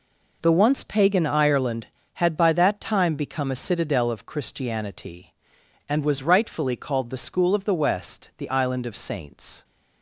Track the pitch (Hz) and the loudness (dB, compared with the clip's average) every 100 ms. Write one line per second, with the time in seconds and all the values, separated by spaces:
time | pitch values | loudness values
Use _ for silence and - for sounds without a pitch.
0 | _ _ _ _ 170 165 226 269 - 214 | _ _ _ _ 2 4 4 2 -2 2
1 | 196 190 156 151 147 139 131 117 - _ | 2 2 2 2 4 2 0 -4 -8 _
2 | _ - 175 156 165 160 185 - - 208 | _ -2 0 4 2 4 2 2 -4 0
3 | 175 147 143 - 135 131 - 170 156 135 | 0 0 -4 -4 -4 -4 -2 -2 2 2
4 | 120 113 - 151 - - 127 110 104 - | 0 -2 -6 -6 -6 -6 -4 -2 -4 -8
5 | 95 87 - _ _ _ _ _ - 151 | -14 -14 -18 _ _ _ _ _ -4 0
6 | 147 131 139 185 233 - 131 123 - 135 | 0 0 4 4 2 -4 -2 -4 -2 -2
7 | 120 127 - - 180 196 202 175 139 92 | -2 -8 -4 0 2 0 0 0 0 0
8 | - - - _ 135 131 131 127 120 107 | -6 -18 -20 _ -4 0 0 -2 -4 -8
9 | - 104 73 - - - _ _ _ _ | -8 -8 -8 -16 -18 -18 _ _ _ _